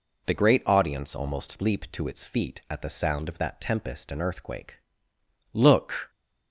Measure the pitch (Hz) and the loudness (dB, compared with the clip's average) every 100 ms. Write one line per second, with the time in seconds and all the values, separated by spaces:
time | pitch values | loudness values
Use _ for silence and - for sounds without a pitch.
0 | _ _ - 87 107 127 - 98 80 69 | _ _ -4 2 4 4 4 4 4 -2
1 | 71 - 69 69 - - 104 98 - - | -6 -4 -4 -4 -6 -2 -2 -2 -6 -6
2 | - - - 123 82 - _ 76 - - | -6 -6 -6 -4 -4 -8 _ -10 -6 -2
3 | 78 73 78 - 71 - - 110 - 60 | -2 -2 -6 -4 -6 -6 -4 -4 -4 -8
4 | - 73 185 - - 55 - - _ _ | -8 -4 -4 -4 -10 -12 -12 -20 _ _
5 | _ _ _ _ _ 104 139 117 - - | _ _ _ _ _ 4 6 6 2 -10
6 | - _ _ _ _ | -10 _ _ _ _